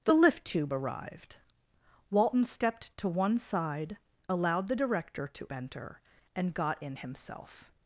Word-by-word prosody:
The - - +7
lift 330 -1 +7
tube 150 -5 0
arrived. 135 0 -6 0.7
Walton 220 +5 +5
stepped 230 -1 -2
to 200 - -1
one 190 +5 +2
side, 160 -4 -3 0.3
allowed 180 0 +1
the 260 - +1
Director 220 - -1
to 140 - -11
enter, 130 -1 -9 0.3
and 180 -2 -1
got 155 +1 -1
in 140 -3 -8
himself. 135 0 -12
180 Hz, 135 wpm, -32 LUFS, 150-230 Hz, 0.7 s, The